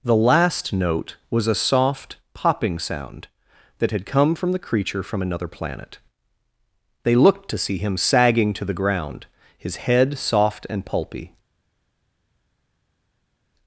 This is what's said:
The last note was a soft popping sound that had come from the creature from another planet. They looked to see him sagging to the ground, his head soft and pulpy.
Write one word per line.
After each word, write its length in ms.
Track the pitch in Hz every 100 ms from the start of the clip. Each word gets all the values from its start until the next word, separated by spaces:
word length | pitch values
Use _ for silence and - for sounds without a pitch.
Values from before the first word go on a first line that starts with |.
The 120 | 120
last 580 | 113 113 151 175 - -
note 440 | 95 90 80 - - _
was 160 | 117 110
a 80 |
soft 640 | 104 - 131 131 135 - - _
popping 480 | - 170 156 110 82
sound 480 | - 78 62 - - _ _ _ _ _
that 120 | 113
had 140 | 104 -
come 280 | 139 147
from 200 | 165 180
the 60 | 180
creature 440 | - 110 95 98
from 180 | 90 101
another 260 | 92 87 85
planet. 520 | - 78 58 - - _ _ _ _ _ _ _ _ _ _
They 120 | 120 120
looked 340 | 175 - -
to 80 | 107
see 200 | - 95
him 200 | 104 92
sagging 560 | - 127 123 117 104
to 120 | 101 98
the 80 |
ground, 520 | 90 98 95 73 60 - _ _ _
his 180 | 104 -
head 400 | - 123 135 143
soft 480 | - 107 107 - -
and 160 | 104 -
pulpy. 480 | 107 - - - _ _ _ _ _ _ _ _ _ _ _ _ _ _ _ _ _ _ _ _ _ _ _